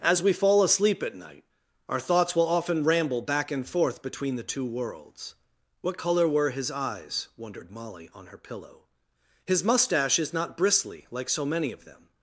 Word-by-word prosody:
As 170 +1 +3
we 195 -1 +5
fall 200 +2 +5
asleep 200 +2 +3
at - - -5
night, - - -17 0.4
our - - -2
thoughts 175 0 +1
will 165 0 +3
often 170 -1 0
ramble 155 -6 +1
back 145 +4 -2
and 135 -3 -4
forth 175 -1 -1
between 135 0 -5
the 120 - -7
two 135 +2 -5
worlds. 120 0 -8 0.5
"What 180 +1 -4
color 175 0 +2
were 150 -1 +2
his 135 +2 -4
eyes?" 140 -1 -5
wondered 105 -6 -13
Molly 105 -6 -14
on - - -18
her - - -18
pillow. - - -15 0.6
"His 185 -2 +2
mustache 235 - +4
is 160 0 -3
not 165 0 -4
bristly 200 +4 +2
like 125 +1 -7
so 145 - 0
many 155 -2 -2
of - - -14
them. - - -24
160 Hz, 185 wpm, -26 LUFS, 135-175 Hz, 0.6 s, we